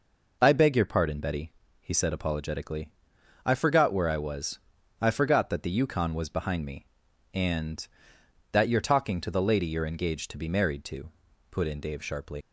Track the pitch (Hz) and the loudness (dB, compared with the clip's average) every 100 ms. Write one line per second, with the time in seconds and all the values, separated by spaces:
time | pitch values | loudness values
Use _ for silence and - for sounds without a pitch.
0 | _ _ _ _ 131 143 156 127 101 104 | _ _ _ _ 4 6 4 4 2 2
1 | 80 73 76 73 80 _ _ _ - 80 | 0 0 -4 -4 -8 _ _ _ -4 -2
2 | 85 78 78 76 73 76 - 78 76 _ | 0 -2 -4 -4 -4 -6 -6 -8 -8 _
3 | _ _ _ _ - 131 160 160 151 95 | _ _ _ _ -2 0 4 4 4 2
4 | 82 78 73 71 - - _ _ _ _ | 0 0 -4 -6 -8 -10 _ _ _ _
5 | 113 - 139 139 98 85 90 98 135 92 | -2 0 2 2 2 -4 -2 0 0 0
6 | 85 80 78 85 - 90 71 69 _ _ | -2 -2 -4 -4 -4 -4 -4 -10 _ _
7 | _ _ _ 98 92 85 78 80 - _ | _ _ _ -2 0 0 -4 -8 -12 _
8 | - - _ _ _ 104 110 117 - 139 | -20 -20 _ _ _ 0 2 0 4 2
9 | - 90 92 92 98 107 85 80 80 80 | 2 -4 -2 0 2 2 2 -2 -2 -2
10 | 87 80 - 73 80 95 92 71 - 67 | -2 -2 -8 -6 -2 0 0 -2 -8 -10
11 | 78 _ _ _ _ - 80 76 78 73 | -12 _ _ _ _ -4 -4 -4 -6 -8
12 | - 73 - 73 - | -6 -8 -8 -12 -10